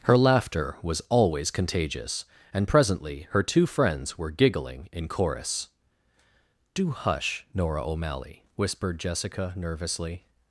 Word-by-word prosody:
Her 120 +1 +9
laughter 130 -2 +4
was 80 -2 -2
always 95 -12 +4
contagious, 85 -5 -2 0.3
and 100 +1 0
presently 85 - +3
her 100 - +4
two 170 - +4
friends 80 - 0
were 80 -2 -6
giggling 75 - +2
in 85 -2 -7
chorus. - - -2 1.1
"Do 190 -2 0
hush, 135 - -2
Nora 80 -5 -2
O'Malley!" 80 -5 -6
whispered 95 -3 -2
Jessica 90 +1 -4
nervously. 85 0 -5
85 Hz, 120 wpm, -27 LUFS, 80-100 Hz, 1.1 s, Her